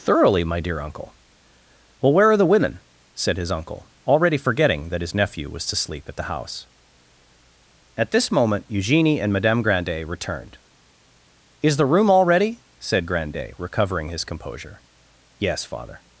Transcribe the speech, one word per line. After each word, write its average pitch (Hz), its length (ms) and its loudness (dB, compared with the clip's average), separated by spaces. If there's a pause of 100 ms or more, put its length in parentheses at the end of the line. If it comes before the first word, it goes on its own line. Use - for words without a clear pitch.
"Thoroughly, 139 420 4
my 85 160 -2
dear 82 200 -4
uncle." - 340 -12 (880)
"Well, 135 100 4
where 202 200 6
are 220 60 4
the 190 160 4
women?" 120 260 2 (340)
said 90 240 -2
his 87 140 -4
uncle, 82 340 -8 (220)
already 156 300 2
forgetting 117 520 0
that 85 120 -4
his 85 120 -6
nephew 90 340 -2
was 78 200 -10
to - 80 -6
sleep - 340 -8
at - 80 -14
the - 140 -8
house. - 340 -10 (1300)
At 113 140 -2
this 233 220 0
moment 113 360 2
Eugenie 135 540 2
and 104 100 0
Madame 110 300 2
Grandet 87 460 -2
returned. 78 500 -8 (1040)
"Is 147 160 2
the 151 80 4
room 190 240 4
all 190 160 6
ready?" 196 360 2 (180)
said 90 260 -2
Grandet, 78 540 -4
recovering 90 500 -2
his 82 160 -8
composure. 73 560 -12 (560)
"Yes, 87 280 -4
father." 57 360 -14 (180)